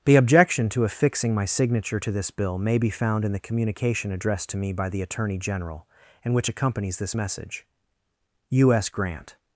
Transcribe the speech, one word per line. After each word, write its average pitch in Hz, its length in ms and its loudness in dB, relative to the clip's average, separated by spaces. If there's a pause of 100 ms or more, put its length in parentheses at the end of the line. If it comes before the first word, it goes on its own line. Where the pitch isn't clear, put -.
The 139 100 8
objection 135 540 6
to 120 140 0
affixing 113 520 0
my 104 100 0
signature 117 540 0
to 104 140 -4
this 98 180 -4
bill 92 280 -2
may 110 200 0
be 117 100 2
found 107 380 0
in 101 60 0
the 101 80 -2
communication 113 720 -2
addressed 95 380 -2
to 101 80 -4
me 98 140 -2
by 95 160 -4
the 95 140 -4
Attorney 98 360 -4
General, 90 480 -6 (380)
and 120 100 0
which 123 140 0
accompanies 110 520 -2
this 101 180 -4
message. - 500 -6 (840)
U 131 240 6
S. 107 160 0
GRANT. 90 460 -6 (180)